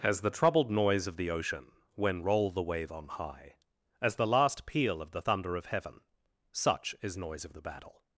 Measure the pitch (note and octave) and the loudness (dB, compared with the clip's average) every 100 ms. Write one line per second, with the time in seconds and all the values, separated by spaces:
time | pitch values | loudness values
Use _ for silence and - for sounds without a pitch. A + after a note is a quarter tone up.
0 | G#2+ F#2+ G#2 - E3 D#3+ B2+ G#2+ G2+ G2+ | 2 2 -2 4 6 6 4 4 4 4
1 | F#2 E2 E2+ E2 D#2+ C#2+ B1 _ _ - | 0 -4 -2 0 -2 -6 -10 _ _ 0
2 | G2+ F2+ F2 G#2+ G2+ F2+ E2+ E2 D#2 D#2+ | 0 2 2 2 2 0 -2 -2 -4 -8
3 | D2 - D#2+ C#2 C#2+ - _ _ _ _ | -10 -8 -8 -8 -18 -20 _ _ _ _
4 | A#2+ G#2 A2 B2 C#3 - - D3+ B2 D#2+ | -2 0 2 4 4 0 -4 0 0 -2
5 | D#2 F2 - G2 F2+ F2 - G2+ D#2 G#1+ | -6 -4 0 0 0 -4 -2 -6 -6 -18
6 | _ _ _ _ _ - C#3+ F2+ - - | _ _ _ _ _ -2 0 0 -6 -8
7 | G#2 F2+ E2+ D#2 D#2 D2+ D#2+ D#2 - - | -8 -6 -8 -8 -10 -10 -12 -12 -16 -20
8 | _ | _